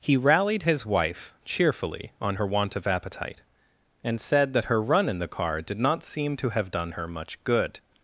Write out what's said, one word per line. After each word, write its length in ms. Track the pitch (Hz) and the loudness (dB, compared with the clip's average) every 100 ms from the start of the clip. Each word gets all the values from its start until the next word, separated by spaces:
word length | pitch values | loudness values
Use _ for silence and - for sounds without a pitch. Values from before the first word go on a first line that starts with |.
He 140 | - 135 | 4 4
rallied 460 | 135 160 202 214 | 6 6 4 0
his 200 | 165 151 | 0 0
wife 480 | 107 98 82 87 - _ | 2 2 2 -4 -16 _
cheerfully 640 | - - 175 - 85 82 - _ | -10 2 2 2 -6 -6 -12 _
on 180 | 104 98 | -4 -2
her 100 | 101 | 0
want 280 | 101 101 | 0 0
of 140 | 98 98 | -2 0
appetite, 540 | 92 - - - - _ _ _ _ _ _ | -2 -2 -8 -10 -10 _ _ _ _ _ _
and 160 | 120 117 | -4 -4
said 360 | - 143 139 | 2 4 4
that 120 | 127 - | 0 2
her 160 | 113 | 0
run 280 | 110 170 185 | 4 2 2
in 80 | 90 | -2
the 100 | 87 | -4
car 320 | - 85 78 | -2 -2 -2
did 180 | 78 101 | -4 0
not 260 | 131 160 | 0 0
seem 340 | - - 147 143 | -4 -4 -4 -2
to 120 | 123 | -2
have 220 | 113 92 | -2 -2
done 200 | 90 85 | -4 -4
her 140 | 82 85 | -6 -8
much 380 | 82 80 - | -8 -10 -8
good. 380 | - 120 92 - _ _ | 0 2 0 -6 _ _